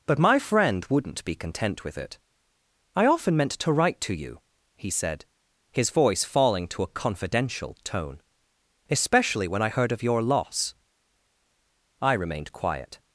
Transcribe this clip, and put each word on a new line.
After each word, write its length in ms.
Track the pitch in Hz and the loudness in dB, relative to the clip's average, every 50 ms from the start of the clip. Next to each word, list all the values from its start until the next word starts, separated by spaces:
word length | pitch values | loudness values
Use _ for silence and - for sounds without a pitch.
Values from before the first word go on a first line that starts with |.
| _ | _
But 140 | - 147 143 | 0 2 4
my 200 | 175 208 262 277 | 6 6 6 4
friend 460 | - - 214 214 202 139 98 92 - - | 2 2 2 4 4 4 2 0 0 0
wouldn't 340 | 131 147 - - - - - | 0 0 0 -2 -10 -8 -6
be 100 | - 82 | -6 -6
content 480 | - - 82 78 - 113 101 92 - - | -6 -6 -8 -4 -2 -2 -2 -2 -4 -8
with 140 | 78 69 | -10 -8
it. 200 | 71 67 - - _ _ _ _ _ _ _ _ _ _ _ _ _ _ _ _ | -8 -10 -10 -12 _ _ _ _ _ _ _ _ _ _ _ _ _ _ _ _
"I 100 | 185 214 | 2 4
often 320 | 269 330 330 - 196 165 | 4 4 4 2 2 2
meant 140 | 156 143 135 - - | 2 2 0 -2 -4
to 120 | - 165 | 0 0
write 300 | 151 151 165 180 - _ | 2 4 2 2 0 _
to 120 | - - 98 | -4 -4 -4
you," 260 | 78 71 60 58 - _ _ _ _ _ _ _ | -4 -6 -10 -12 -16 _ _ _ _ _ _ _
he 160 | _ - 98 | _ -8 -6
said, 360 | - - - 82 78 76 - _ _ _ _ _ _ _ _ _ | -4 -2 -2 -4 -4 -6 -12 _ _ _ _ _ _ _ _ _
his 200 | _ 131 120 - | _ -2 -2 2
voice 340 | - 165 147 113 95 - - | 4 4 4 4 4 2 -4
falling 440 | - - 139 135 123 104 90 87 85 | -2 2 2 2 4 2 0 -4 -6
to 140 | - - | -4 -6
a 120 | 95 - _ | -6 -6 _
confidential 840 | - - 123 98 - 98 90 - 117 131 123 - - - 67 - _ _ | -4 -4 -4 -4 -2 -4 -2 0 0 -2 -2 -6 -8 -10 -10 -12 _ _
tone, 380 | - - 98 80 71 69 76 _ _ _ _ _ _ _ _ _ _ _ _ _ _ | -6 -6 -4 -6 -6 -10 -14 _ _ _ _ _ _ _ _ _ _ _ _ _ _
"especially 580 | 143 - - - - 247 240 - - 110 95 85 | -2 -2 0 4 2 2 2 2 -2 -2 -2 -2
when 140 | 92 101 | 0 0
I 60 | 110 | 0
heard 260 | 110 - 131 123 117 | 0 2 0 0 0
of 120 | 120 110 117 | 0 -2 0
your 180 | 120 117 117 | 0 0 2
loss." 540 | 113 120 139 123 76 - - - - - - _ _ _ _ _ _ _ _ _ _ _ _ _ _ _ _ _ _ _ _ _ _ _ _ _ | 2 2 0 0 0 -4 -6 -6 -6 -6 -8 _ _ _ _ _ _ _ _ _ _ _ _ _ _ _ _ _ _ _ _ _ _ _ _ _
I 100 | 135 135 | 0 0
remained 400 | 131 101 87 82 78 76 76 - | 0 0 -2 -4 -6 -6 -8 -12
quiet. 480 | - - - 87 80 67 64 _ - - _ _ | -10 -4 -4 -2 -2 -4 -8 _ -18 -20 _ _